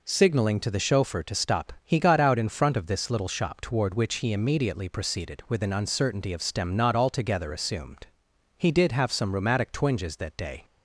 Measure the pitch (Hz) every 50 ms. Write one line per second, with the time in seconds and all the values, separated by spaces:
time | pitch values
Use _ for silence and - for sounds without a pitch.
0 | _ - - - 196 185 151 135 110 107 104 101 - 120 98 98 - - 147 135
1 | 135 - - 87 80 - 104 - - - 107 85 - - - - _ - 175 160
2 | - 180 160 151 147 139 127 117 113 107 - - 143 147 139 117 87 82 101 -
3 | - - 120 104 92 92 - - 110 - - - - - 123 113 104 95 90 117
4 | 113 - - - - 117 107 101 107 135 151 160 131 101 87 104 98 90 - 110
5 | 95 - - - 85 - - - - - 120 101 107 101 95 101 104 - - -
6 | 143 131 101 101 - 101 87 82 - - - 110 92 87 92 107 117 120 117 117
7 | 123 135 - - 107 107 104 87 85 73 78 - - - 110 85 69 62 - -
8 | - - _ _ _ _ _ _ _ _ _ _ - 175 143 175 180 165 110 135
9 | 131 123 - - 117 98 95 98 95 110 123 131 113 - - - 143 143 131 104
10 | 92 82 76 _ - 78 _ - 87 73 65 - - _ _ _